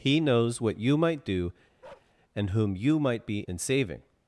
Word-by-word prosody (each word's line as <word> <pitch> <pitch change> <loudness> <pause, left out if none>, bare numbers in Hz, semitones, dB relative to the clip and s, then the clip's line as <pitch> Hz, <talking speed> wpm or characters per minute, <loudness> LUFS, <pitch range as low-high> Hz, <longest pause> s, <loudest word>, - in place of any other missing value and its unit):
He 140 +3 +4
knows 120 -5 +2
what 110 -3 -1
you 135 +7 +3
might 165 -3 +1
do, 90 -2 -3 0.8
and 100 -2 -2
whom 105 -2 0
you 145 +11 +2
might 125 -7 -1
be 105 -1 -4
in 90 -1 -7
saving! 135 +8 -1
115 Hz, 185 wpm, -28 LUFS, 100-140 Hz, 0.8 s, He